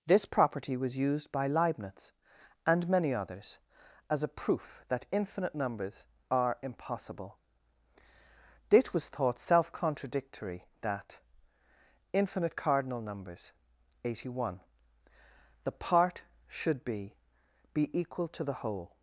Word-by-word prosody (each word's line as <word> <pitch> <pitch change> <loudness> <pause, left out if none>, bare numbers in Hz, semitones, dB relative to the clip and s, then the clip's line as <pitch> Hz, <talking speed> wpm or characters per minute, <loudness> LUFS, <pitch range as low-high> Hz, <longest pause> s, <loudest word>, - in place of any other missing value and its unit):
This 195 +4 +8
property 140 -6 +3
was 130 0 -2
used 140 +2 0
by 135 -1 0
Leibniz 150 - 0 0.5
(and 170 +2 +4
many 175 -7 +4
others) 100 -3 -5 0.5
as - - +2
a - - -2
proof - - -2
that 125 0 -2
infinite 200 -2 -1
numbers 115 - -4 0.2
are 125 -2 +3
impossible; 130 -4 -8 1.3
it - - +8
was - - +3
thought 130 -4 +1
self 170 +4 +5
contradictory 135 - -4 0.2
that 100 -3 -5 0.9
Infinite 190 -4 +1
Cardinal 135 -4 +1
Numbers 100 -5 -9 0.5
eighty 125 +2 -3
one" 95 -6 -4 1.0
the - - 0
part 175 +1 +3 0.2
should 155 -6 -1
be 105 -4 -5 0.6
be 150 -1 +2
equal 175 0 -2
to 160 -1 -4
the 140 -2 -4
whole." 100 -6 -5
135 Hz, 115 wpm, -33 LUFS, 115-165 Hz, 1.3 s, This